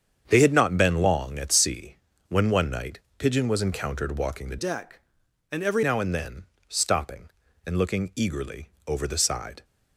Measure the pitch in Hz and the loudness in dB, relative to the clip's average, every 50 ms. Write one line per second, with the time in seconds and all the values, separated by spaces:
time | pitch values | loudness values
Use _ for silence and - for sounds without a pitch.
0 | _ _ _ _ _ - 104 120 147 147 143 147 120 82 90 90 95 90 85 82 | _ _ _ _ _ 4 6 6 6 6 6 4 4 4 4 4 4 4 4 4
1 | 90 98 85 71 65 65 71 71 69 71 - - - - 60 58 - 60 - _ | 4 2 2 0 -2 -6 -8 -8 -4 0 2 2 2 0 -2 -8 -12 -18 -20 _
2 | _ _ _ _ _ _ 87 95 104 107 104 95 85 71 65 58 60 65 - - | _ _ _ _ _ _ 0 2 2 4 4 2 2 0 -4 -6 -8 -10 -12 -14
3 | _ _ _ _ - 139 127 135 131 117 110 101 104 95 87 - - 73 71 71 | _ _ _ _ 0 0 2 2 0 0 0 0 0 -2 -2 -4 -6 -6 -4 -4
4 | 71 69 71 71 69 67 67 - 67 65 65 - - 185 165 113 - _ - _ | -6 -4 -2 -4 -4 -4 -4 -8 -10 -10 -8 -6 -4 -4 -4 -6 -10 _ -20 _
5 | _ _ _ _ _ _ _ _ _ _ 151 160 185 202 202 226 220 143 123 113 | _ _ _ _ _ _ _ _ _ _ -8 -2 -2 0 2 2 2 2 2 0
6 | 101 92 87 85 - 62 60 80 - _ _ _ _ _ - - - - 98 78 | 0 0 -2 -2 -4 -6 -12 -16 -18 _ _ _ _ _ -4 -4 2 2 2 0
7 | 73 - - - - - _ _ _ _ _ _ _ 85 87 90 92 90 107 98 | 0 -6 -14 -16 -18 -20 _ _ _ _ _ _ _ -4 0 0 0 0 0 -2
8 | 98 95 _ - 113 95 76 69 69 62 52 - - _ _ _ _ - 76 67 | -2 -4 _ -2 -2 -2 -2 -4 -8 -8 -10 -16 -16 _ _ _ _ -6 -4 -4
9 | 71 71 78 80 - - 67 60 - 55 55 - _ _ _ _ _ _ _ | -4 -4 -2 -2 -2 -2 -2 -6 -8 -12 -16 -18 _ _ _ _ _ _ _